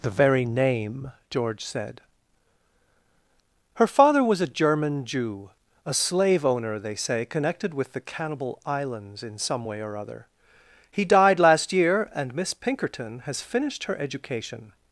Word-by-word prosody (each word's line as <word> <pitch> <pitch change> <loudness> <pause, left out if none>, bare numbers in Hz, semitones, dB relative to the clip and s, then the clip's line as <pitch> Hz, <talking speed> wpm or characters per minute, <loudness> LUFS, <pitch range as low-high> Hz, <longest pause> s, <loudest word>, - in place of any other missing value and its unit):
"The 120 - -3
very 130 +2 +4
name," 125 +1 -1 0.2
George 110 -4 -3
said. - - -8 1.7
"Her 230 - +5
father 280 +4 +6
was 215 -6 +2
a 180 - +1
German 150 -4 0
Jew 110 -6 -6 0.3
a - - -6
slave 185 -2 +3
owner 115 -5 -1
they 105 0 -8
say 115 +3 -2
connected 160 - -3
with 135 -1 -5
the - - -7
Cannibal 150 -6 -7
Islands 120 -9 -6
in 110 -3 -12
some 120 +1 -3
way 105 -1 -8
or 105 -1 -8
other. 105 0 -13 0.6
He 205 - -2
died 195 -1 +7
last 160 -1 +6
year, 185 +3 +3
and 140 -4 -5
Miss 185 +6 -3
Pinkerton 125 - -5
has 140 -3 -5
finished 275 +3 -3
her 195 - -4
education. 120 -5 -8
140 Hz, 150 wpm, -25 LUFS, 115-180 Hz, 1.7 s, died